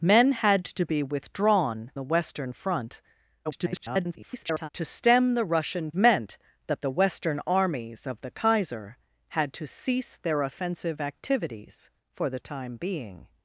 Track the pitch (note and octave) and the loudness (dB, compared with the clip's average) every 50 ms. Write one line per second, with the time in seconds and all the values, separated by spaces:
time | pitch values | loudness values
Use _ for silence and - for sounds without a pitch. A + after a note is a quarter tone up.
0 | E3 F3+ G3+ A3+ B3 C4+ C4 - - G#3 G3+ G3 F#3 - - - F3 - D#3+ D3 | 4 6 6 8 6 6 4 4 4 4 4 4 0 -4 -2 -2 -2 0 0 -2
1 | C#3+ C3 D3 C#3 - - _ - G3+ G#3+ G#3+ F#3+ D#3 B2 A2+ A2 A2 B2 _ C#3 | 0 -2 -4 -6 -6 -8 _ 0 4 4 4 4 4 0 -2 -4 -8 -8 _ -8
2 | C3+ C3 D#3+ E3+ E3 - - - C3+ B2+ B2 - - F#3+ F3+ C#3+ A2+ A2+ - - | -2 2 2 2 2 0 -6 -6 -6 -6 -8 -4 -2 -2 0 0 -2 -6 -10 -16
3 | _ _ _ _ _ _ _ _ _ - - _ - E3 - - - - B2 F#3+ | _ _ _ _ _ _ _ _ _ -6 -4 _ -2 -4 -2 -4 -6 -2 -2 -2
4 | F3+ F3 - - - - - - - - D#3+ D#3 E3 D3+ - - E3 - - - | -2 -2 -8 -8 -12 -12 -12 -8 -4 -2 -2 -2 -4 -6 -4 -4 -2 -2 -2 2
5 | - A#3 A#3+ B3+ B3+ B3 A#3+ A#3+ A3 E3 E3 D#3+ D3 - - F3+ D#3+ D#3 D3+ F3 | 4 6 6 6 6 4 2 0 0 2 0 0 0 0 -2 -2 -4 -2 0 4
6 | G#3+ A#3+ G#3 C#3 A2 - - _ _ _ _ _ _ - D3 - - C3+ C3 D#3+ | 6 6 6 4 -2 -8 -14 _ _ _ _ _ _ -4 -4 0 0 -2 2 4
7 | F#3+ F#3+ - - - E3+ D3 C#3+ - - F3+ F#3+ F#3+ F#3 D#3 B2 A#2 A2+ A#2 - | 2 2 2 -2 -2 -2 -2 -2 -2 0 2 2 2 2 0 -4 -6 -8 -12 -8
8 | - C3+ B2 - - B2 _ - - A3 A3+ G#3+ F#3 - B2 A2 G#2 G2+ A#2+ _ | -8 -8 -8 -6 -8 -12 _ 0 2 4 4 4 2 0 -4 -8 -8 -12 -14 _
9 | _ _ _ _ _ _ - E3 D3+ C#3 - - D#3+ - - - - C4 B3 B3+ | _ _ _ _ _ _ -2 -2 0 0 -2 -8 -8 -8 -8 -4 -2 0 0 0
10 | B3 - - - - E3+ D#3 D3 C#3 C3+ - - F#3 F3+ F3 - - E3+ D#3 D3 | -2 -6 -12 -6 -2 0 0 0 0 -2 -4 -4 -4 -4 -4 -2 -4 -4 -4 -2
11 | D3 C#3+ - _ - - C#4 A#3 F3 C#3 A#2+ G#2 G#2+ G2+ - - - - _ _ | -4 -6 -6 _ -2 -2 -2 -2 -2 -6 -8 -10 -12 -16 -20 -20 -20 -20 _ _
12 | _ _ _ - - C3+ B2 B2+ _ - D3+ C3+ B2+ B2 A#2+ A2+ - F#3+ G3 D#3 | _ _ _ -4 -2 -2 -2 -4 _ -8 -8 -6 -6 -6 -6 -6 -4 -4 -4 -4
13 | A#2+ G#2 F2+ F2 - _ _ _ | -6 -8 -12 -14 -16 _ _ _